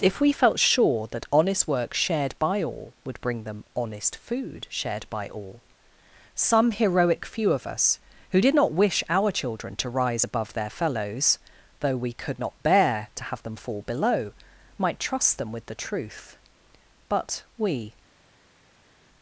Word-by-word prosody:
If 190 0 +3
we 290 0 +5
felt 255 -5 +3
sure 115 - +4
that 115 - -8
honest 175 +5 +4
work 125 -5 -2
shared 145 -7 0
by 190 +6 0
all 165 - -8
would 130 - -9
bring 120 -3 -4
them 105 -1 -11
honest 110 -4 -2
food 245 +3 -7
shared - - -4
by - - -6
all, - - -13 0.7
some 230 +1 +6
heroic 180 -6 +2
few 220 -3 0
of - - -3
us, - - +3 0.3
who 185 - +5
did 270 +8 +4
not 290 - +4
wish 195 +3 +2
our 195 +5 +3
children 110 - -5
to 125 +4 -3
rise 120 -2 +1
above 115 -3 -2
their 105 -2 -5
fellows 125 -4 +2 0.4
though 135 -1 0
we 125 -1 -4
could - - -8
not - - -7
bear 105 0 +3
to - - -8
have - - -8
them 115 - -9
fall 110 -2 -8
below 145 - -1 0.5
might - - -1
trust 265 -1 +6
them 110 - -6
with 115 0 -10
the - - -10
truth. - - -8 0.7
But - - -2
we 135 - -4
135 Hz, 160 wpm, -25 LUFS, -, 0.7 s, some